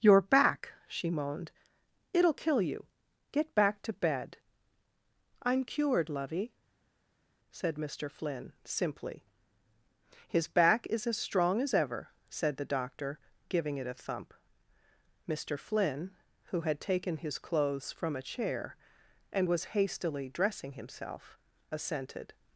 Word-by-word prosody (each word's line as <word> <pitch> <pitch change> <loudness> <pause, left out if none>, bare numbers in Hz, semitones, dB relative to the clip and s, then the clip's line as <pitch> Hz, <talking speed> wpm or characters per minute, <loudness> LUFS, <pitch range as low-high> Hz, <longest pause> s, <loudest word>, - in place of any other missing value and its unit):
"Your 200 -2 +12
back!" 270 +9 +5
she 170 - -2
moaned. 150 +1 -3 0.6
"It'll 350 -3 +6
kill 300 -3 +2
you 190 - -1 0.4
Get 305 +2 0
back 205 -1 +5
to 225 - -3
bed." - - -1 1.1
"I'm 255 +2 +3
cured, 260 - +2
lovey," 155 - -3 1.0
said 165 -4 -2
Mister 150 -1 -4
Flynn, 145 -3 -6
simply. - - -3 1.0
"His 165 -1 +2
back 175 +7 +6
is 225 -1 -1
as 230 -2 +1
strong 185 +2 +3
as 265 -1 0
ever," 145 -11 +1 0.2
said 150 -4 0
the 145 +1 -6
doctor, 140 +2 -3 0.3
giving 150 -5 +1
it 130 -2 -4
a 125 0 -6
thump. - - -7 0.9
Mister 150 -1 -2
Flynn, 190 -1 -1 0.3
who 175 - -2
had 155 -3 0
taken 180 -3 -1
his 150 -3 -4
clothes 145 -4 0
from 160 -4 -3
a 130 - -4
chair 235 - -3 0.6
and 185 -3 +2
was 175 +2 0
hastily 170 -9 0
dressing 170 -3 -1
himself, 135 - -10 0.3
assented. 150 -3 -5
170 Hz, 130 wpm, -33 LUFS, 145-205 Hz, 1.1 s, Your